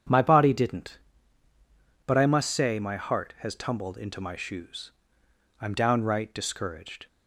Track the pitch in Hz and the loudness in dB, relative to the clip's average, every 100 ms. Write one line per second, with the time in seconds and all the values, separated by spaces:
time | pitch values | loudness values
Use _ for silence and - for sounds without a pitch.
0 | - 127 131 156 143 123 120 90 - - | 2 2 6 6 6 2 -2 -4 -12 -20
1 | _ _ _ _ _ _ _ _ _ _ | _ _ _ _ _ _ _ _ _ _
2 | - 131 139 147 143 - 131 110 101 101 | 0 4 4 4 0 0 0 0 -4 -6
3 | - 113 - - 113 - - 117 95 101 | -2 -4 -4 -10 -10 -6 -6 -4 -6 -8
4 | 104 95 92 87 - 95 82 - - _ | -10 -8 -10 -8 -8 -10 -10 -16 -16 _
5 | _ _ _ _ _ _ 107 101 117 120 | _ _ _ _ _ _ -6 0 2 2
6 | 110 107 110 - - - 98 82 90 - | 2 -2 -4 -8 -8 -6 -8 -8 -16 -18
7 | - _ | -20 _